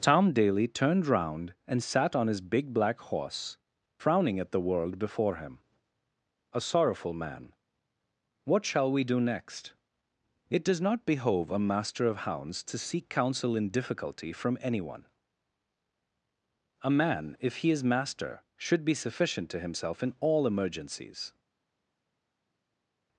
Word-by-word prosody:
Tom 175 +6 +7
Daly 105 -1 +4
turned 155 +9 +2
round 85 - 0
and 125 -2 0
sat 170 +7 +2
on 115 - +3
his 105 -3 0
big 125 +9 -1
black 110 -3 +2
horse, - - -5 0.4
frowning 95 - +3
at 90 -1 -5
the 95 -2 0
world 90 0 0
before 105 -1 -1
him; 75 -6 -13 0.9
a - - -1
sorrowful 85 - +1
man. 75 -7 -9 0.9
What 195 +9 +3
shall 135 -3 +2
we 135 0 +3
do 125 -1 +1
next? 120 -2 -4 0.7
It - - +1
does 185 -2 +3
not 225 +5 +1
behove 120 - +1
a 100 - 0
master 105 +4 +1
of 110 -3 -2
hounds 80 +2 -5
to 120 - -6
seek 170 +7 -4
counsel 125 -3 +1
in 105 -2 0
difficulty 95 -8 -4
from 125 +8 -1
anyone. 105 - -4 1.8
A 135 - -1
man, 140 - +2
if 125 -1 -2
he 165 - +2
is 155 -4 +2
master, 125 +2 -1 0.2
should 170 -2 +1
be 160 0 +3
sufficient 120 - -2
to 90 - -5
himself 85 -1 -5
in 125 0 -2
all 155 -1 +3
emergencies. 85 -8 -4
115 Hz, 140 wpm, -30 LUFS, 90-135 Hz, 1.8 s, Tom